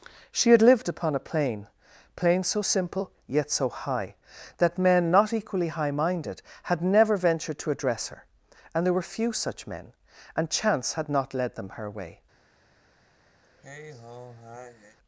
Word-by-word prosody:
She 235 - +3
had 235 -2 +9
lived 235 -5 +6
upon 165 -2 -3
a 135 - -4
plane 125 -10 -3 0.5
plane 180 +1 +2
so 210 +3 0
simple, 190 0 -1 0.2
yet 150 +2 -1
so 130 -3 +2
high, - - -6 0.4
that 175 +1 +1
men 180 -2 +4
not 205 +4 +5
equally 205 -6 -2
high 155 -3 -3
minded 160 +3 -3 0.2
had 175 -2 -2
never 210 +4 +4
ventured 165 -4 -1
to 155 - -3
address 130 -5 -2
her, - - -17 0.5
and 165 - 0
there 180 0 +2
were 180 -1 -4
few 230 +1 -1
such 220 - -4
men, - - -12 0.4
and 160 0 -1
chance 205 -12 +1
had 155 -2 -5
not 135 -2 -1
led 125 -2 -3
them 95 - -11
her 105 -2 -8
way. 100 -5 -13
170 Hz, 150 wpm, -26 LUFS, 145-190 Hz, 0.5 s, had